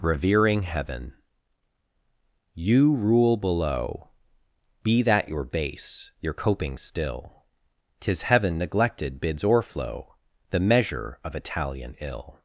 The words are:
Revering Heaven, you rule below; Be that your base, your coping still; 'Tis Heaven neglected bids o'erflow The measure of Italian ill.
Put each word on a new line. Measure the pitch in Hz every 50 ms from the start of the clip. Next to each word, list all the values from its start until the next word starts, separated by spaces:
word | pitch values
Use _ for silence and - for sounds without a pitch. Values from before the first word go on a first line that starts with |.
Revering | 90 82 80 71 73 95 101 107 110 110 104 104 98
Heaven, | 85 80 78 71 - 65 60 64 - - _ _ _ _ _ _ _ _ _ _ _ _ _ _ _ _ _ _ _ _ _ _ _ _ _ _ _ _
you | 85 82 98 117 131 143 151 151
rule | 127 101 107 117 120 120 117 117
below; | 107 98 92 87 85 80 76 67 62 60 - - - - _ _ _ _ _ _ _ _ _ _ _ _ _ _ _
Be | _ 110 113 120 117
that | 113 107 104 -
your | - 80 76 67
base, | 64 - 82 76 69 - - - - - - - - _ _
your | - 80
coping | - - - 107 101 - 80 69 67
still; | - - - _ 85 78 69 60 64 - - _ _ _ _ _ _ _ _ _ _ _ _ _ _
'Tis | - - 92 85 -
Heaven | - 123 120 107 92 82 80
neglected | 90 85 - 101 117 120 - - 78 67 65 67
bids | - 80 78 76
o'erflow | - 101 117 117 - - - - 64 58 55 62 65 _ _ _ _ _ _ _ _ _
The | - 90
measure | 92 104 117 123 113 - 80 60 55 57 64 _ -
of | 82 69
Italian | - - - - 85 76 69 67 65 60 62 - _
ill. | 76 71 64 55 - - - _